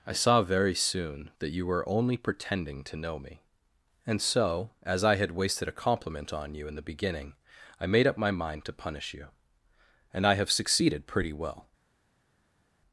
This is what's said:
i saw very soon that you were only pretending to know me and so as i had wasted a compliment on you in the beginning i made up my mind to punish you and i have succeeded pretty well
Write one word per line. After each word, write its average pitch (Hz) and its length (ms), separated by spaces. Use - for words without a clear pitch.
i - 80
saw 117 280
very 95 340
soon 78 640
that 76 120
you 87 140
were 87 220
only 117 300
pretending 80 680
to - 100
know 80 240
me 69 220
and 104 160
so 95 500
as 92 200
i 107 120
had 95 160
wasted 95 360
a - 40
compliment 80 640
on 76 220
you 73 120
in 76 80
the 76 60
beginning 78 520
i - 60
made 113 220
up - 100
my 104 140
mind 80 340
to 76 80
punish - 400
you 71 140
and 95 140
i 101 60
have 98 180
succeeded - 560
pretty 82 260
well 76 340